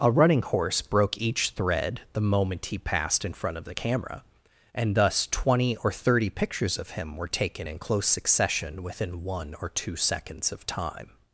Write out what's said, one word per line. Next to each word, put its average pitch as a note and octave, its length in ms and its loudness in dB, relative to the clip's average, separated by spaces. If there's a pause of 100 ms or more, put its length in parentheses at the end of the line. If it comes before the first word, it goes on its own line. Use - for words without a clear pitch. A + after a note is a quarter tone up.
A A#2+ 60 8
running D3 320 6
horse F2 400 0
broke G#2 400 2
each - 300 0
thread F2 500 0 (120)
the G#2+ 140 2
moment G2 380 2
he G2 140 -6
passed - 440 -2
in F2 120 -6
front E2 200 -4
of D#2 100 -8
the - 100 -10
camera - 500 -4 (500)
and A2 220 0
thus G2+ 320 4
twenty B2 560 2
or G#2 80 0
thirty A#2 380 2
pictures - 500 -2
of - 120 -10
him D#2 260 -8
were E2+ 100 -4
taken - 400 -4
in D#2+ 140 -8
close G2+ 320 0
succession - 760 0
within F2+ 400 -6
one F2 380 -6
or E2+ 80 -6
two - 260 -6
seconds - 560 -4
of - 160 -10
time. - 480 -8 (180)